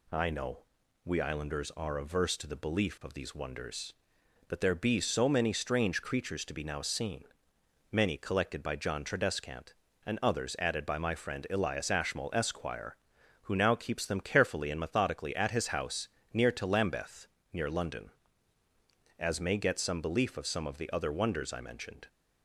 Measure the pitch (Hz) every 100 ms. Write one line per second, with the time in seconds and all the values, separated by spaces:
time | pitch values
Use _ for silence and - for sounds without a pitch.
0 | - 80 85 73 65 - _ _ _ _
1 | 90 85 71 76 73 73 71 - 78 73
2 | 73 90 87 - 73 73 78 85 98 -
3 | 71 71 64 76 67 64 60 - - -
4 | _ _ _ _ _ 87 95 85 120 113
5 | - - 131 139 113 101 - 123 113 -
6 | - 127 - 78 - 78 76 73 - -
7 | 113 69 - _ _ _ _ _ _ 104
8 | 101 71 - 95 87 78 78 73 90 76
9 | 73 98 98 - - 64 - _ _ _
10 | - 110 120 80 67 - 87 78 73 76
11 | 82 82 - 69 - 98 82 69 - 92
12 | 78 - 69 117 - - 65 60 57 -
13 | _ _ - _ - 95 107 117 - 117
14 | - 98 - 139 127 80 73 76 82 113
15 | 92 82 73 65 104 117 - 71 65 -
16 | - _ _ 110 120 117 95 104 104 -
17 | - - - _ _ 90 73 82 87 60
18 | 52 _ _ _ _ _ _ _ _ _
19 | _ - 85 85 87 101 95 - - 85
20 | 80 92 127 - 76 85 76 73 80 87
21 | 80 76 113 82 67 62 60 58 - -
22 | - _ _ _